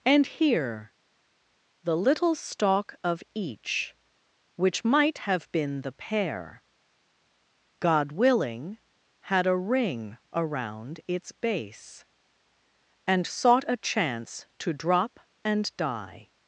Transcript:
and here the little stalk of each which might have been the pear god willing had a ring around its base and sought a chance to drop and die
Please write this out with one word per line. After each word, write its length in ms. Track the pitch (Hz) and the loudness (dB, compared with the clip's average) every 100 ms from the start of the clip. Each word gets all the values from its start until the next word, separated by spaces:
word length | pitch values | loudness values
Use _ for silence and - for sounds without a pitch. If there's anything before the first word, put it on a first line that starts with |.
and 200 | 262 285 | 6 6
here 680 | 277 - 311 202 127 110 107 _ _ _ _ _ _ _ _ _ | 4 2 2 4 0 -6 -10 _ _ _ _ _ _ _ _ _
the 140 | 170 165 | -2 2
little 380 | 208 302 339 | 4 4 2
stalk 600 | 320 - - 202 190 - - | 0 -6 0 4 4 0 -4
of 200 | 180 170 - | -2 -2 -6
each 600 | 220 175 107 - - - _ _ _ _ _ _ - | -6 -4 -6 -6 -6 -6 _ _ _ _ _ _ 0
which 280 | 185 - | 0 2
might 340 | 226 285 294 - | 2 4 2 -2
have 320 | - 185 - | -2 -2 0
been 280 | 165 143 139 | -2 -2 -4
the 120 | 135 | -6
pear 720 | - - 214 180 104 85 - _ _ _ _ _ _ _ _ _ _ _ _ | -10 -4 -2 -2 -4 -8 -16 _ _ _ _ _ _ _ _ _ _ _ _
god 320 | 175 156 143 | 2 2 0
willing 680 | 151 254 240 131 117 156 220 _ _ _ _ | 2 2 4 0 -6 -10 -12 _ _ _ _
had 260 | - 190 180 | -2 0 2
a 100 | 185 | 0
ring 640 | 185 262 220 120 107 98 _ | 0 0 0 -4 -8 -12 _
around 680 | 165 160 143 113 107 117 165 - | -4 -2 -4 -6 -8 -12 -12 -6
its 260 | 180 - | -6 -6
base 720 | - 233 190 104 - - - _ _ _ _ _ _ _ _ _ _ - | -6 -4 -4 -6 -14 -20 -20 _ _ _ _ _ _ _ _ _ _ 0
and 200 | 185 170 | 0 0
sought 380 | - 247 247 - | 0 4 4 2
a 100 | 247 | -6
chance 680 | - 226 156 117 113 - - _ | -2 0 0 -2 -8 -14 -18 _
to 140 | - | -6
drop 480 | 147 160 180 226 _ _ _ | -4 0 2 0 _ _ _
and 300 | 214 214 208 - | -2 -2 -2 -4
die 520 | 151 113 95 90 110 _ | -4 -4 -10 -16 -20 _